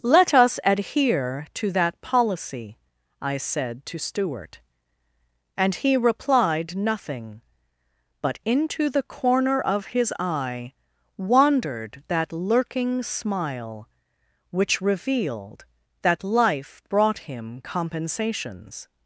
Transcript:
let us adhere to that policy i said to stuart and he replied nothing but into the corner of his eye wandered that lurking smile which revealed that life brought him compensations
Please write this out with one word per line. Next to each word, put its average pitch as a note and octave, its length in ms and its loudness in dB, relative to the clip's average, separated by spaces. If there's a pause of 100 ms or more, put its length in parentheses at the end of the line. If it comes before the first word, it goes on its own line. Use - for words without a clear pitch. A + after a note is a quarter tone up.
let D#4 300 6
us B3 300 8
adhere F#3+ 880 2
to G3+ 200 -2
that E3+ 280 0
policy E3+ 800 -2 (420)
i C#3 160 -2
said B2+ 480 -4
to - 140 -8
stuart C#3+ 600 -6 (960)
and F#3+ 180 2
he C4+ 220 2
replied G3 800 2
nothing C3 640 -4 (800)
but C#3 240 -2
into D4 460 0
the C#4 100 2
corner C4 580 0
of G3 280 -2
his A#3+ 320 0
eye C3 540 -4 (440)
wandered F#3 920 2
that E3 220 0
lurking B3 720 0
smile C3 880 -6 (640)
which - 300 0
revealed F3+ 840 -2 (380)
that F3 200 2
life G3 680 0
brought G#3+ 300 2
him A#2+ 420 -10
compensations D#3+ 1300 -6 (180)